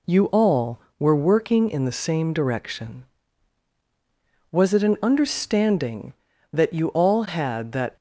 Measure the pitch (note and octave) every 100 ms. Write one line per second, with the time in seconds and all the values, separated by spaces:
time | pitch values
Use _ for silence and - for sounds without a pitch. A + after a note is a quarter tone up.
0 | - F3+ G3 G#3 A3 C3+ A#2+ A#2 _ _
1 | D3 D3+ D3+ G#3+ A3 A3+ A3 D3 C3 -
2 | - D#3+ D#3+ D#3 C3+ A2+ - - A2+ B2
3 | B2+ _ _ _ _ _ _ _ _ _
4 | _ _ _ _ _ E3 F#3+ G3+ G#3 G#3
5 | A3 C#4+ C#4+ - - G#3 G#3+ F#3+ C3 A2
6 | - - _ _ _ D3 D#3+ E3 D#3+ E3
7 | F#3 A3 G#3 E3+ C#3 A2+ A2+ C3 B2 _